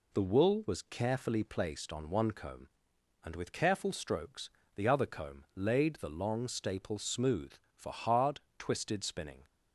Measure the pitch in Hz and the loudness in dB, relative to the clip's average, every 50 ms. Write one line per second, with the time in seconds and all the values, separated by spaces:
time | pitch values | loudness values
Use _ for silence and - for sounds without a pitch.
0 | _ _ _ 113 98 92 98 131 165 190 202 220 208 - 92 - - _ - - | _ _ _ 2 2 6 6 8 8 8 6 2 0 -2 -4 -4 -6 _ -4 0
1 | 120 123 131 131 - 127 117 110 104 _ - - 95 82 73 - - - 82 78 | 2 2 2 2 0 0 0 0 0 _ -2 -2 -2 -2 -2 -6 -8 -8 -8 -8
2 | 78 76 90 107 113 113 104 - - 73 65 64 64 - _ _ _ _ _ _ | -6 0 2 2 2 2 0 -4 -10 -10 -10 -12 -16 -20 _ _ _ _ _ _
3 | _ _ _ _ - 87 82 85 87 - - - 151 175 196 - - 196 - - | _ _ _ _ -12 -10 -6 -6 -8 -8 -2 2 4 4 4 2 0 -6 -4 -6
4 | - - 104 80 78 - - - - - _ _ _ _ _ - 101 113 139 143 | -2 -2 -2 -2 -2 -8 -12 -14 -14 -14 _ _ _ _ _ 0 4 4 4 4
5 | 113 - - - 78 71 69 69 71 _ _ 95 98 107 120 135 151 160 151 - | 2 -2 -2 -8 -8 -8 -10 -14 -18 _ _ -2 0 2 4 4 2 2 -2 -4
6 | - 76 73 82 95 110 110 113 120 120 - - - 107 95 95 - - 107 101 | -8 -8 -4 -4 -2 -2 -2 -2 -4 -4 -6 -6 -4 -4 -4 -4 -4 -6 -6 -6
7 | - - - - 123 135 120 85 69 67 - - _ _ _ _ - - - - | -4 -6 -2 2 2 2 2 2 -2 -8 -14 -20 _ _ _ _ -12 -10 -10 -4
8 | - 113 117 120 131 143 143 - _ _ _ _ - - 120 - - - 110 104 | 2 4 4 6 4 2 0 -4 _ _ _ _ -2 -2 0 0 0 -2 -2 -2
9 | - - - - 80 71 67 65 67 _ _ _ _ _ | -2 -6 -6 -6 -8 -8 -12 -16 -20 _ _ _ _ _